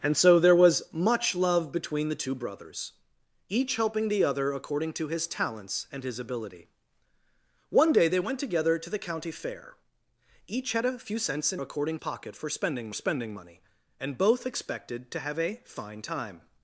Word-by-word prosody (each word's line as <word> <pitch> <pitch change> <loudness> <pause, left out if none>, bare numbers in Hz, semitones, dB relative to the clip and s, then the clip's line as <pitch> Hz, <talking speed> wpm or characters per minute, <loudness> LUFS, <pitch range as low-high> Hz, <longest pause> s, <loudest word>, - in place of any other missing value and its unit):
And 150 +1 +2
so 180 -1 +9
there 175 +1 +9
was 175 -1 +7
much 225 +6 +2
love 175 -4 +2
between 150 -2 -2
the 155 - -1
two 135 -2 -3
brothers, 120 -6 -8 0.6
each 255 +7 +1
helping 220 -1 0
the 210 -2 +2
other 140 0 +1
according 145 +3 -3
to 155 -1 -4
his 165 0 -1
talents 105 - -3
and 140 -1 -8
his 125 -2 -5
ability. 110 -8 -7 1.0
One 315 +1 +6
day 170 - +7
they 180 +3 +2
went 265 +8 -3
together 165 - +1
to 165 +1 -10
the 210 - -3
county 165 -2 -5
fair. - - -9 0.7
Each 250 +2 -3
had 230 +1 +1
a 255 0 0
few 225 -1 -5
cents 150 -6 0
in 185 - -5
according 150 +3 -4
pocket - - -8
for 150 - -6
spending 130 - -2
spending 115 -2 -3
money, 85 -4 -16 0.4
and 135 -1 -5
both 230 +6 +3
expected 125 - -6
to 165 - -4
have 150 +2 -5
a 200 +9 -2
fine 105 +1 -11
time. 100 -5 -6
160 Hz, 180 wpm, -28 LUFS, 135-195 Hz, 1.0 s, so